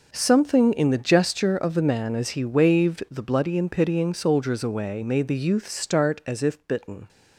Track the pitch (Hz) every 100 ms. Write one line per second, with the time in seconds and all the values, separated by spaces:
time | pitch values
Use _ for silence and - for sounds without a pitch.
0 | _ - - 254 294 269 233 - 147 127
1 | - 170 180 - 196 190 175 165 156 117
2 | 110 117 120 139 123 135 165 170 170 165
3 | - 131 117 131 151 175 175 - 165 170
4 | 170 170 170 147 131 120 120 107 104 104
5 | 113 131 135 139 147 208 - - - 160
6 | 147 151 - 117 143 - - 123 - 101
7 | 107 _ _